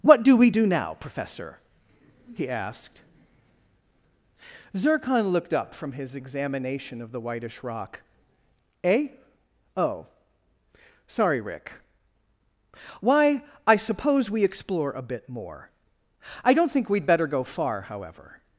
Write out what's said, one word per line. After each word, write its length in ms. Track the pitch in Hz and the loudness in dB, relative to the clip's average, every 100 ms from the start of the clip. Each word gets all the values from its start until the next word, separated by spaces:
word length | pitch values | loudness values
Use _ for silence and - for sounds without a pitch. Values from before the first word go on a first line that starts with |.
"What 220 | 254 240 | 8 8
do 120 | 233 | 8
we 140 | 247 247 | 8 8
do 160 | 208 | 6
now, 300 | 214 165 85 | 4 2 0
professor?" 640 | 80 - - 98 - 82 - _ _ _ _ _ _ - | -8 -10 -10 -10 -10 -12 -14 _ _ _ _ _ _ -18
he 160 | - 127 | -8 -6
asked. 520 | 117 98 - - - _ _ _ _ _ _ _ _ _ _ _ _ _ _ - - - | -4 -6 -10 -20 -20 _ _ _ _ _ _ _ _ _ _ _ _ _ _ -20 -20 -10
Zircon 520 | 190 269 311 262 247 202 | -2 0 0 0 0 2
looked 260 | 175 - | -2 0
up 220 | 151 - | -4 -4
from 160 | - 147 | -10 -10
his 240 | 127 135 | -10 -10
examination 840 | 135 131 139 139 135 131 135 - 117 | -12 -10 -6 -4 -4 -6 -8 -10 -14
of 100 | 117 | -10
the 80 | 123 | -10
whitish 420 | 117 117 117 - | -8 -8 -10 -10
rock. 400 | 127 113 95 - _ _ _ _ _ _ _ _ | -10 -8 -10 -14 _ _ _ _ _ _ _ _
"Eh? 260 | 180 226 294 - _ _ _ _ _ - | 0 0 0 -10 _ _ _ _ _ -4
Oh. 300 | 156 90 78 _ _ _ _ _ _ _ - _ _ | -2 -4 -14 _ _ _ _ _ _ _ -20 _ _
Sorry, 340 | - 196 131 | 0 0 0
Rick. 320 | 101 80 - - _ _ _ _ _ _ _ _ _ - - - | -4 -10 -14 -20 _ _ _ _ _ _ _ _ _ -20 -20 -2
Why, 420 | 214 294 294 285 - - - | 2 4 4 2 -6 -4 4
I 80 | |
suppose 560 | 214 208 202 294 277 214 | 4 2 -2 2 2 0
we 120 | 214 | 0
explore 480 | 190 - - 180 143 | 0 -2 -6 -4 -2
a 80 | 131 | -6
bit 280 | 123 123 - | -8 -10 -10
more. 400 | 120 90 76 - _ _ _ _ _ - - | -12 -10 -14 -18 _ _ _ _ _ -20 -2
I 100 | 247 | 2
don't 180 | 277 339 | 4 2
think 180 | 277 196 | 0 0
we'd 180 | 202 147 | -2 2
better 220 | 165 156 | 2 2
go 160 | 139 | -2
far, 380 | 131 - 143 104 | -4 -4 -4 -4
however. 580 | 90 104 87 - - - _ | -8 -10 -12 -16 -20 -20 _